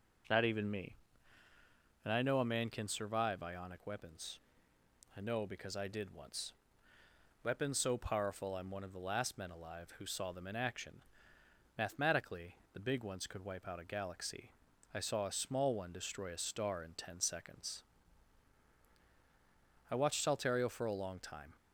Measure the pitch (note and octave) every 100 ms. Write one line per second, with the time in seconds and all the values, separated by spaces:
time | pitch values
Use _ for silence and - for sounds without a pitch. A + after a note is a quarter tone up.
0 | _ _ - A2 A#2 A2 G#2 G2+ F2 -
1 | - - - - - - - - _ _
2 | G#2+ A2+ C3 C3+ A#2+ A#2 A#2 - G#2 -
3 | G#2+ A2 A2+ F#2 F2 F2+ F2+ F2 - G#2
4 | E2+ D#2+ - - - - _ _ _ _
5 | - - G#2 A#2 G2+ G2 G2+ G2 G2 G#2+
6 | F#2+ F2 C#2+ - - - _ _ - -
7 | - - - _ A#2 B2 C#3+ C3 C3 B2
8 | - G#2+ G2+ - G2 F#2 F#2 G2 G2 F#2
9 | F#2 G#2+ B2+ - F#2 E2+ E2 E2+ E2+ -
10 | G2 - F#2 F2+ F#2 A2 B2 - - E2
11 | - - - - - - _ - G#2+ -
12 | D3 D3+ - F2 E2+ - - - G#2+ C3+
13 | G#2+ F#2+ - G2+ F#2+ F#2 F#2+ F2 F2 G#2
14 | F#2 E2+ - - - - - _ - G#2
15 | - A2 G2 - - C3 C#3 A2 F2+ F2
16 | - - F#2 E2+ - - G#2 F2+ E2 E2
17 | - F2 - E2+ - - - - - -
18 | - - - - - - _ _ - -
19 | - - _ _ _ _ _ - - B2
20 | D3 - D#3+ C#3 C3 B2 B2 - A#2 G2
21 | F#2+ F2+ - D#2 D2 - _